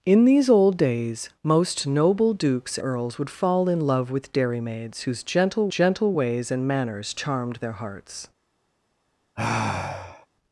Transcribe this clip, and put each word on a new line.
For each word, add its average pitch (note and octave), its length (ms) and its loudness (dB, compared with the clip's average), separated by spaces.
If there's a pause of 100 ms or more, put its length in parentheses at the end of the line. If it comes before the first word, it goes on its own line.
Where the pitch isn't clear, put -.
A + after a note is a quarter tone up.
In G#3+ 220 6
these C4 240 6
old G3 280 6
days, A#2+ 520 -2 (140)
most D#3+ 420 0
noble F#3 480 2
dukes C#3 480 -2
earls A#2+ 380 -4
would C#3+ 140 -6
fall F#3 360 0
in F3 120 0
love C3 320 0
with C3+ 200 -4
dairymaids A#2 720 -4
whose A#2+ 220 -4
gentle F#3+ 460 0
gentle F#3+ 460 2
ways B2 360 -2
and C3 180 -2
manners A#2 460 -4
charmed B2 440 -4
their A2+ 160 -8
hearts. G2+ 540 -12 (2250)